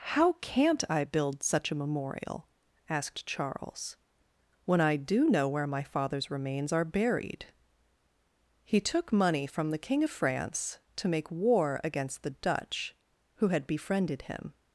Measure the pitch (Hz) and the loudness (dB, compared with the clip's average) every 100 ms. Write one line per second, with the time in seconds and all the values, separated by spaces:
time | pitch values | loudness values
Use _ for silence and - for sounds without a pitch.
0 | - 285 339 339 - 247 302 302 - 160 | -2 4 4 4 -2 4 4 4 0 0
1 | 143 156 143 139 - 151 - 151 143 147 | 2 0 0 -2 0 0 0 -4 -2 -2
2 | 135 - - - - _ _ _ - 151 | -4 -6 -6 -8 -10 _ _ _ -4 -4
3 | - - - - 139 - - - - - | -4 -10 -8 -4 -4 -6 -10 -10 -12 -12
4 | _ _ _ _ _ _ - 175 156 151 | _ _ _ _ _ _ 2 4 4 2
5 | 139 214 320 180 139 147 143 139 139 147 | 2 4 6 4 4 0 -2 -4 -2 -2
6 | 135 143 - 139 135 139 147 165 165 196 | -2 -2 -4 -4 -4 -2 0 0 0 0
7 | 240 185 - - - _ _ _ _ _ | 2 0 -4 -12 -16 _ _ _ _ _
8 | _ _ _ _ _ _ _ 208 - 339 | _ _ _ _ _ _ _ 2 2 -2
9 | - 208 185 151 139 - 156 156 - 277 | 2 2 4 2 -2 -2 -2 -2 -2 0
10 | 311 - 143 131 - - - - _ - | 0 0 -2 0 -4 -6 -8 -10 _ -4
11 | 196 160 - 165 220 226 151 135 160 147 | 0 0 -2 -2 2 4 2 -2 -4 -4
12 | 135 - 143 135 185 156 - - - _ | -6 -6 -10 -4 -2 -2 -4 -8 -8 _
13 | _ _ _ _ 202 170 135 151 - 196 | _ _ _ _ 0 0 -2 -6 -2 0
14 | 180 135 - - - - _ | 0 -2 -6 -10 -10 -16 _